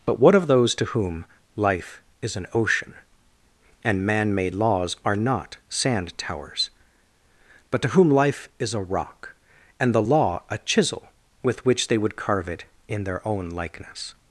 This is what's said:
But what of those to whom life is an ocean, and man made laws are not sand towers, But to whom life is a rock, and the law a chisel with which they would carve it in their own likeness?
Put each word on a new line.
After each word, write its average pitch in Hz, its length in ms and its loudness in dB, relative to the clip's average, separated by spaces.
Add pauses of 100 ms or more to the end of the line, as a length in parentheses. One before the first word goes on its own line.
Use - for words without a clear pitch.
But 113 140 0
what 156 160 8
of 180 120 2
those 127 280 4
to - 100 -2
whom 87 400 -4 (300)
life 98 460 -2 (200)
is 117 140 -8
an 92 180 -8
ocean, - 400 0 (880)
and 98 220 0
man 107 300 2
made 92 200 -2
laws 95 520 0
are 101 120 0
not 110 400 -2 (120)
sand 101 480 -4
towers, - 540 -8 (1000)
But 127 120 0
to 131 60 -2
whom 170 220 6
life 139 380 2 (100)
is 110 160 -4
a 104 60 -4
rock, 87 540 -6 (440)
and 123 160 2
the 110 80 4
law 113 480 2
a 107 100 -6
chisel - 520 -2 (320)
with 120 220 -2
which 127 220 2
they 117 100 2
would 107 180 -2
carve 95 320 -2
it 85 180 -10 (220)
in 104 160 -6
their 95 240 -6
own 95 220 -4
likeness? - 640 -10 (160)